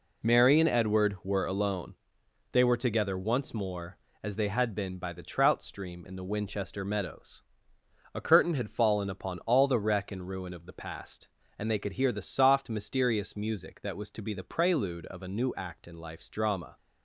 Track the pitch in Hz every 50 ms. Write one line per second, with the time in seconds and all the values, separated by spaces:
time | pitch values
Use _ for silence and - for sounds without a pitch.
0 | _ _ _ _ - 117 120 120 123 131 147 156 160 151 - 120 113 107 104 107
1 | 104 104 101 95 - 95 98 95 87 78 98 98 101 101 98 90 71 - - _
2 | _ _ _ _ _ _ _ _ _ _ - 123 127 123 123 117 - 120 101 110
3 | 104 98 95 92 92 107 117 135 135 - - 107 98 92 90 87 85 85 - _
4 | _ _ _ _ - 107 98 101 104 101 101 120 123 117 101 107 98 92 92 90
5 | 90 87 85 85 - - - - 135 143 - - - - - - 95 90 87 87
6 | 87 - 95 95 92 92 104 104 104 95 - 104 95 - - 101 95 98 104 104
7 | 95 78 - - - - - - _ _ _ _ _ _ - _ _ _ _ _
8 | _ - _ 110 - - 160 175 147 175 160 135 113 101 - - 117 107 104 104
9 | 101 98 92 - - 95 90 - - - 120 131 139 131 135 113 101 107 104 101
10 | 95 - 101 92 90 90 95 95 92 90 90 87 87 87 - - - 92 82 78
11 | - - - - - _ _ _ _ _ _ - 107 110 113 101 - 104 90 87
12 | 131 127 104 101 - - - - 131 135 139 135 - - 110 104 - - - 131
13 | 127 123 117 104 98 - - 104 104 110 110 92 85 82 - - - 101 85 92
14 | 104 - - - 101 107 104 101 - _ - - 170 185 180 143 104 90 85 85
15 | 82 - - 87 90 92 95 107 127 131 - - 95 87 - _ - - 85 82
16 | 82 80 80 - - - - 107 110 107 101 92 80 65 - _ _ _ _ _